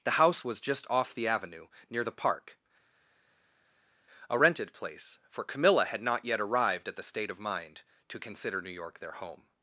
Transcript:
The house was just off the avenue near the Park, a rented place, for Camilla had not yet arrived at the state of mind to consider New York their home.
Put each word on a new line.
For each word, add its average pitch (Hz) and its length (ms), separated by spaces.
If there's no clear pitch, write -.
The - 80
house 165 320
was 117 160
just - 300
off 123 240
the 117 140
avenue 90 400
near 120 140
the 113 80
Park, - 460
a 120 80
rented 131 380
place, - 460
for - 140
Camilla 147 420
had 101 160
not 120 240
yet 113 160
arrived 104 460
at 98 80
the - 80
state 107 260
of 92 100
mind 87 440
to - 120
consider 98 440
New 92 80
York 85 260
their 82 140
home. 80 340